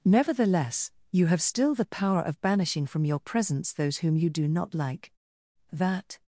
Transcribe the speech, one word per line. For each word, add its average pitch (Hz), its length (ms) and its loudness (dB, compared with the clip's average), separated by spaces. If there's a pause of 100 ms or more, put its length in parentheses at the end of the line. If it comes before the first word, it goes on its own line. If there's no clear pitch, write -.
"Nevertheless, 202 840 2 (220)
you 180 140 4
have 165 160 2
still 277 320 0
the 233 140 -2
power 190 340 0
of - 180 -6
banishing 190 460 0
from 156 180 -2
your 147 160 0
presence - 540 -4
those 143 240 -2
whom 160 180 0
you 165 140 2
do 156 180 -2
not 170 260 -2
like!" 147 380 -6 (640)
"That 185 460 -4 (200)